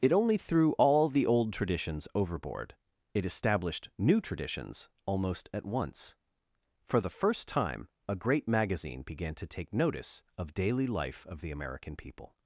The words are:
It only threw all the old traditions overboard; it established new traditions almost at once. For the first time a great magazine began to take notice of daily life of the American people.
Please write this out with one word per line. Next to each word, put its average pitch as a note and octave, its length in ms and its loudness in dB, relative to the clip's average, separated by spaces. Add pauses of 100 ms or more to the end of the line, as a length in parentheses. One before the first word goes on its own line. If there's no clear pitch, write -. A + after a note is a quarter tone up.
It C3 100 6
only A3 260 4
threw D#3+ 360 4
all D3 360 6
the C3+ 180 2
old A#2 260 4
traditions E2 600 -2
overboard; E2 600 -2 (380)
it G2 100 2
established F2+ 680 0 (100)
new D3 200 6
traditions - 680 -6 (160)
almost F#2+ 480 -2
at G2+ 100 -6
once. G2+ 520 -6 (680)
For - 160 2
the F#2+ 100 -2
first - 380 0
time C#2+ 400 -2 (220)
a G2+ 60 0
great B2+ 320 0
magazine F#2 560 0
began D#2+ 320 -6
to - 100 -8
take D#2+ 260 -8
notice A2 520 -2 (160)
of D#2 160 -8
daily B2 320 0
life D#2 400 -4
of E2 140 -10
the D#2+ 100 -6
American C#2+ 440 -8
people. - 400 -16 (100)